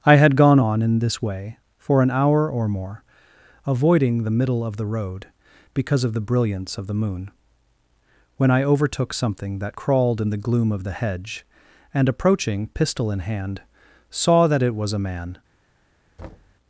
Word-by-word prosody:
I 150 -1 +9
had 145 -1 +7
gone 145 -1 +8
on, 110 -4 +3
in 115 0 +1
this 115 -1 -2
way, 105 -1 -7 0.2
for 135 -2 +2
an 130 - +3
hour 145 +4 +3
or 115 -6 -3
more, 100 +1 -7 0.6
avoiding 135 -3 +2
the 110 - -4
middle 120 0 0
of 110 -2 -7
the 110 -2 -5
road, 100 -3 -7 0.5
because 135 -1 -1
of 120 - -1
the 115 - -3
brilliance 105 -5 -2
of 100 - -9
the 105 - -6
moon, 100 -3 -5 1.1
when 135 -1 +3
I 130 +1 +3
overtook 145 -3 0
something 100 -4 -4
that 100 +1 -8
crawled 125 -4 +1
in 105 -1 -1
the 105 - -3
gloom 115 +1 0
of 100 -2 -5
the 100 0 -7
hedge, 100 +1 -7 0.5
and 135 -2 +2
approaching, 115 - 0
pistol 130 -8 -2
in 100 - -5
hand, 100 -1 -7 0.5
saw 170 0 +4
that 145 -4 +2
it 120 -2 0
was 105 -1 -4
a 105 - -3
man. 90 -2 -7
115 Hz, 170 wpm, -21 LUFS, 100-130 Hz, 1.1 s, I